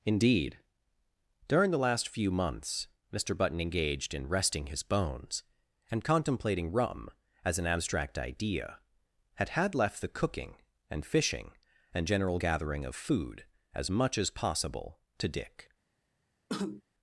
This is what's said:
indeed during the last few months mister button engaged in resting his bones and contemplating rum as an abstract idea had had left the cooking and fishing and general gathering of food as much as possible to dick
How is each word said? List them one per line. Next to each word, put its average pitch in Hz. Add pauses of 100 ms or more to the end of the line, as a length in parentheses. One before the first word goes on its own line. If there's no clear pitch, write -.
indeed 107 (880)
during 185
the 165
last 123
few 101
months 87 (240)
mister 107
button 85
engaged 80
in 67
resting 82
his 76
bones 87 (480)
and 113
contemplating 110
rum 101 (340)
as 90
an 87
abstract 85
idea 65 (540)
had -
had 185
left 110
the 92
cooking - (360)
and 76
fishing - (400)
and 85
general 95
gathering 78
of 64
food 60 (280)
as -
much 113
as 95
possible 76 (220)
to -
dick - (1300)